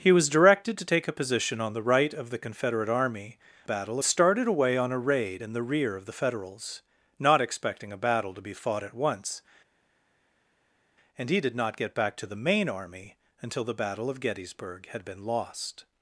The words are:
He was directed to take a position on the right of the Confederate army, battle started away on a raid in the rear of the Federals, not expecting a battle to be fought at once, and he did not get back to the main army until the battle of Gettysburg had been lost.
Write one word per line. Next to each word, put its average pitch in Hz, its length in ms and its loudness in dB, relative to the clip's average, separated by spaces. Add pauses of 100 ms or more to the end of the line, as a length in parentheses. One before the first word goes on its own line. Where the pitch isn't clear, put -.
He 190 100 8
was 170 180 6
directed 190 500 6
to 175 60 -8
take 170 220 0
a 156 60 -6
position 127 480 0
on 110 120 -2
the 110 100 -4
right 131 280 4
of 123 200 -8
the 123 80 -6
Confederate 113 500 -2
army, 117 480 -2 (280)
battle 107 380 -4
started 202 440 4
away 135 300 4
on 127 160 0
a 127 60 -2
raid 120 440 0
in 110 120 -10
the 120 100 -2
rear 127 320 -2
of 95 120 -10
the - 120 -12
Federals, 107 640 -6 (400)
not 143 200 4
expecting 107 520 -6
a 98 100 -8
battle 113 320 0
to 87 60 -14
be 101 120 -12
fought 104 300 -4
at 101 120 -12
once, 120 480 -4 (1800)
and 123 100 -6
he 190 120 2
did 123 140 -2
not 113 220 -2
get 110 160 -4
back 107 240 0
to 107 100 -10
the 101 160 -10
main 185 280 2
army 95 460 -12 (260)
until 120 220 -4
the 117 100 -4
battle 107 340 -4
of 131 100 -6
Gettysburg 95 680 -6
had 104 180 -10
been 98 200 -12
lost. - 600 -6 (160)